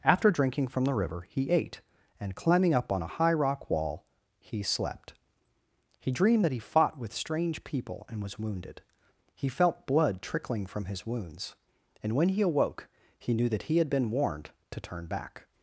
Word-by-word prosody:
After 210 +4 +7
drinking 135 -4 +1
from 130 0 0
the 135 0 +2
river 85 -4 -3
he 135 +4 -2
ate 175 -2 +1 0.4
and, 100 -2 -6
climbing 175 - +5
up 125 -7 +1
on 95 -1 +1
a 80 - -7
high 165 0 +5
rock 140 -3 0
wall, 80 -1 -2 0.3
he 105 -2 -6
slept. 95 - -2 0.9
He 130 - -2
dreamed 205 - +5
that 160 -6 +3
he 120 - -3
fought 160 +5 +3
with 115 -4 -8
strange 160 0 -2
people 135 -6 -6
and 110 -3 -6
was 100 +1 -8
wounded. 105 -4 -6 0.5
He 135 - -2
felt 175 +6 +2
blood 135 - +3
trickling 105 -6 -3
from 105 +1 -6
his 95 +2 -7
wounds, 95 -8 -6 0.5
and 110 +2 -1
when 165 +7 +4
he 195 +3 +1
awoke 170 -8 +1 0.3
he 120 - -1
knew 120 +1 +2
that 110 -2 -2
he 160 +2 +2
had 165 -3 +3
been 135 -5 +1
warned 80 - -1 0.2
to - - -8
turn 85 -1 -9
back. - - -7
130 Hz, 190 wpm, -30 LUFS, 100-160 Hz, 0.9 s, After